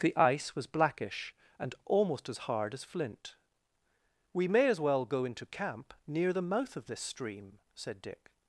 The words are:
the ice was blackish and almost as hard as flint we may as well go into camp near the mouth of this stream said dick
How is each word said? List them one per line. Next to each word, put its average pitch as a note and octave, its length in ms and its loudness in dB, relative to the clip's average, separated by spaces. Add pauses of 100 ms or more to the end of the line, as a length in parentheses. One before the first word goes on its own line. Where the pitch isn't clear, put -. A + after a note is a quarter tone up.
the - 160 2
ice D3 380 4
was C3 100 -6
blackish - 680 -2 (240)
and C#3+ 160 -6 (100)
almost F#3+ 460 2
as A2+ 80 -8
hard G#2+ 340 -2
as C3 120 -12
flint - 520 -8 (960)
we F3+ 160 2
may A#3 200 6
as G3+ 120 2
well C#3 240 4
go B2+ 220 2
into A#2+ 180 -8
camp C3 480 -8 (140)
near E3+ 260 0
the F#3 80 0
mouth G3 360 -2
of C3+ 100 -8
this A2+ 160 -8
stream G2+ 560 -8 (160)
said G2+ 260 -10
dick - 320 -12 (160)